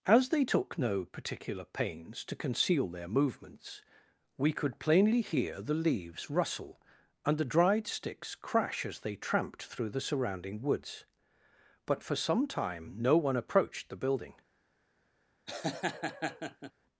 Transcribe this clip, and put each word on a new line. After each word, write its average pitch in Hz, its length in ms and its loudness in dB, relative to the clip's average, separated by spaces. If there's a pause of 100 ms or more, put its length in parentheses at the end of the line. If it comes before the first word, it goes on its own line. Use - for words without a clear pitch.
"As 254 220 8
they 302 160 4
took - 360 0
no 104 260 2
particular - 600 -8
pains 85 600 -6
to - 120 -6
conceal 139 500 0
their 87 220 -8
movements, - 760 -2 (540)
we 147 160 2
could 143 260 -4
plainly 208 420 4
hear 95 400 -2
the 135 140 -2
leaves 110 540 -2
rustle, 139 500 -4 (460)
and 151 120 2
the 151 80 0
dried 180 400 4
sticks - 480 -8
crash - 520 -2
as 98 160 -6
they 104 160 -6
tramped - 460 -2
through - 260 -4
the 131 120 -2
surrounding 104 600 -2
woods; - 440 -2 (800)
but - 160 0
for - 140 -2
some 214 320 2
time 90 540 -6
no 127 160 8
one 139 180 4
approached - 540 0
the 104 80 -8
building. 113 380 -2 (2750)